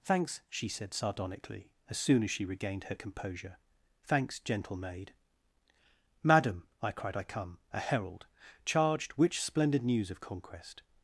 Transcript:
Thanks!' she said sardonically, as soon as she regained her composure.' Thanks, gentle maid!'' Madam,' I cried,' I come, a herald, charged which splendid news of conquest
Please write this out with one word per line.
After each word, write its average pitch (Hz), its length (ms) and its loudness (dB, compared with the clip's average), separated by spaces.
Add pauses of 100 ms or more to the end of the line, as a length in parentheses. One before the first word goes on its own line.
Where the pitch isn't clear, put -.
Thanks!' 185 460 2
she - 180 -4
said 101 260 -6
sardonically, 98 760 -4 (160)
as - 100 -6
soon 127 260 6
as 101 80 0
she - 140 -2
regained 95 400 -4
her 117 100 -4
composure.' 95 640 -8 (460)
Thanks, 135 360 0
gentle 104 360 -4
maid!'' 92 360 -10 (1080)
Madam,' 147 460 4 (140)
I 107 100 0
cried,' - 240 -6
I 98 80 -4
come, 92 340 -10 (140)
a 98 80 -4
herald, 95 460 -4 (380)
charged 156 480 2
which 170 300 4
splendid 143 420 4
news 113 260 2
of 92 100 -8
conquest - 640 -12 (220)